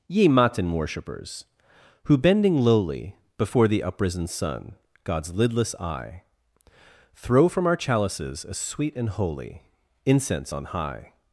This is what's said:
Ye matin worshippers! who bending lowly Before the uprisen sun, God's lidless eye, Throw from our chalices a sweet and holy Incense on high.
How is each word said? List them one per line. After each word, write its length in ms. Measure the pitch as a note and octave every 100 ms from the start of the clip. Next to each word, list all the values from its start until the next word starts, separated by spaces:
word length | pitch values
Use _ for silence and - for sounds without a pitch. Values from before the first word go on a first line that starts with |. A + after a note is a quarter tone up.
| _
Ye 200 | F#3 F3+
matin 460 | C3 A#2+ - F2+
worshippers! 720 | E2 D2 D#2+ - B1+ - - - _ _ _ _ _
who 120 | - C#3+
bending 400 | E3+ G#3+ G3+ D3+
lowly 580 | A#2 A2+ F2 C2 D#2 - _ -
Before 300 | G#2+ B2+ A2
the 160 | G#2
uprisen 440 | F2+ - F#2+ F2+ E2
sun, 480 | - E2 A#1 - - _ _
God's 300 | - E2 D#2
lidless 420 | F2+ A#2+ A#2 A2+
eye, 480 | - F2 C#2 A1 E2+ _ _ _ _ _ _ - _ _
Throw 340 | _ - B2 F3
from 180 | - F3
our 80 |
chalices 680 | E3+ - A#2 G2+ - C#2 C#2+
a 80 | D#2+
sweet 420 | - - - D3+
and 140 | B2 A#2
holy 540 | F#2+ F#2 C#2 A#1+ - _ _ _ _
Incense 480 | - C3+ - E2 C2+
on 140 | D2
high. 480 | D#2 F2+ D2 A#1 - _ _